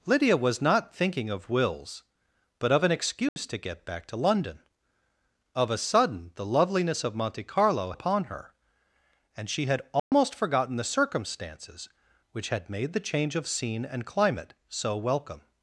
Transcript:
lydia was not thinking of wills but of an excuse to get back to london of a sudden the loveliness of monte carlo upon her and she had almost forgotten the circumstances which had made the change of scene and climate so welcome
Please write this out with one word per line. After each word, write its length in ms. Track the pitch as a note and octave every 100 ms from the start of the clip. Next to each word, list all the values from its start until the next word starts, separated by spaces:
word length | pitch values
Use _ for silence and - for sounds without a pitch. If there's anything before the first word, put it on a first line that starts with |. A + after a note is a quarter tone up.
| -
lydia 280 | C4+ C4+
was 280 | D#3+ B2 A#2
not 320 | D3 G#3+ -
thinking 340 | - F3+ F3+ A2
of 200 | G2+ -
wills 540 | B2 A#2 D2 C#2+ - _ _ _ _ _ _
but 140 | A#2+
of 120 | C#3+
an 80 | F3
excuse 540 | E3 - - C4 -
to 120 | - G#2+
get 280 | F#2 E2+
back 220 | - E2+ -
to 100 | A2
london 420 | E3 G#3+ A#2 D#2 _ _ _ _ _ _ _ _ _
of 160 | B2+ A#2
a 80 | A2+
sudden 540 | - A3+ B3 F#2+ F2
the 100 | -
loveliness 580 | G2+ C3 F3+ F#3+ E3+ D#3
of 100 | A#2+
monte 300 | A2 A2+ -
carlo 480 | G2+ - G#3+ C#3 F#2
upon 340 | F#2 F3 G3+
her 300 | F3 - - _ _ _ _ _ _ _ _ -
and 140 | G#2+
she 160 | - C3+
had 160 | C3+ -
almost 440 | C#3 - C#4+ C4+ -
forgotten 400 | F#3 C3+ B2+ A#2+
the 80 |
circumstances 1040 | A#2 - C#4 C3 G#2 - E2+ D#2 - D#2+ - _ _ _ _
which 200 | A2 -
had 200 | G#2+ E2+
made 220 | G2+ C#3+
the 80 | G3
change 340 | - D3 D3+
of 140 | D#3+ -
scene 360 | - A#2+ A2+
and 220 | B2+ B2+ -
climate 480 | - G#3 G#2 D2+ - _
so 280 | - A2+ G#2+
welcome 480 | A#2 C#3+ D3 D2 _ _